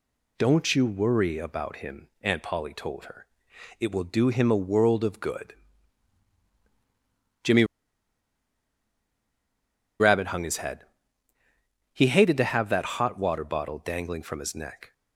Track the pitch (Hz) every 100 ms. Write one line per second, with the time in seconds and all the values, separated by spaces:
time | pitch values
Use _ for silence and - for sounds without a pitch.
0 | _ _ _ _ 113 160 - 135 123 98
1 | 107 120 90 78 80 80 73 - 73 69
2 | - _ 104 85 - 87 73 - 82 67
3 | - - - _ _ - - - 110 98
4 | 90 110 127 117 120 107 92 104 113 113
5 | 110 - 80 - - - _ _ _ _
6 | _ _ _ _ _ _ _ _ _ _
7 | _ _ _ _ - 117 113 _ _ _
8 | _ _ _ _ _ _ _ _ _ _
9 | _ _ _ _ _ _ _ _ _ _
10 | 107 98 90 90 82 - 73 64 - _
11 | _ _ _ _ _ _ _ _ _ -
12 | 131 147 208 135 117 120 107 95 - -
13 | 120 95 95 80 76 78 73 76 - 87
14 | 87 82 - 73 71 80 73 - - _
15 | _